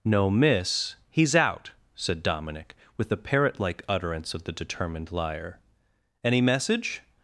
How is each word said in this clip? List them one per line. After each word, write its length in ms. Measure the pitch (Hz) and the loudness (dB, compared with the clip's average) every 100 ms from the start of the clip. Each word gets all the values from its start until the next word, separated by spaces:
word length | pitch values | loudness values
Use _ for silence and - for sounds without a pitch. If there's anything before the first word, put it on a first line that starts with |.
"No, 280 | 110 104 98 | 4 4 4
miss, 640 | 104 147 104 92 - - - _ | 6 4 4 0 -4 -4 -10 _
he's 240 | - 156 | 0 4
out," 380 | 165 135 85 - - _ | 4 2 -2 -14 -20 _
said 300 | - - 85 | -8 -4 -2
Dominic, 520 | 90 78 78 76 - - - - | -2 -2 -4 -10 -12 -20 -14 -6
with 140 | 110 | -2
the 80 | 101 | -2
parrot 420 | - 139 143 - | 0 2 2 0
like 220 | 95 90 - | -4 -4 -4
utterance 460 | 95 85 82 - | -2 -2 -6 -6
of 120 | 92 | -8
the 80 | 87 | -8
determined 600 | 80 80 - 90 80 82 | -8 -10 -6 -6 -6 -6
liar. 480 | 87 80 78 82 - _ _ _ _ _ _ | -4 -4 -6 -10 -14 _ _ _ _ _ _
"Any 160 | 120 123 | 0 4
message?" 640 | 123 135 - 233 - - _ _ | 4 2 0 -2 -2 -10 _ _